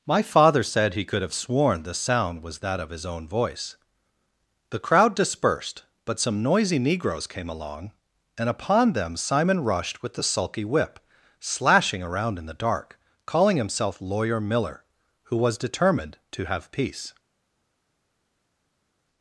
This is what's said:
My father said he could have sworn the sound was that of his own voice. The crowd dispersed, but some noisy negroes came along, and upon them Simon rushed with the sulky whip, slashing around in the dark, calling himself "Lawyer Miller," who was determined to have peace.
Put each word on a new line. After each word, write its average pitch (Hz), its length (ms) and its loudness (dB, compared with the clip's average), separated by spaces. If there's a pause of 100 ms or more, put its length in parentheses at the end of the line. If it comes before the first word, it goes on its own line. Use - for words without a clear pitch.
My 156 160 2
father 151 400 8
said 107 320 2
he 98 100 -2
could 104 160 0
have 92 120 -4
sworn 123 500 0
the 87 100 -8
sound 95 480 -2
was 82 180 -12
that 95 200 -4
of 80 100 -8
his 82 160 -10
own 85 220 -8
voice. 98 480 -4 (960)
The - 80 -6
crowd 196 360 4
dispersed, - 680 -2 (220)
but 113 140 -4
some 107 220 0
noisy 175 380 2
negroes 123 480 -2
came 90 200 -10
along, 80 440 -10 (440)
and 117 140 -2
upon 214 440 2
them 85 220 -2
Simon 160 480 0
rushed 95 380 -2
with - 140 -8
the - 80 -4
sulky 104 420 -2
whip, 123 340 -2 (400)
slashing 143 600 2
around 92 380 -2
in 80 80 -10
the 80 60 -12
dark, - 460 -4 (280)
calling 185 300 4
himself 104 440 -2
"Lawyer 107 400 -2
Miller," 104 420 -2 (400)
who 120 140 -2
was 117 220 2
determined 131 580 0 (140)
to 95 140 -6
have 85 260 -6
peace. - 420 -6 (2000)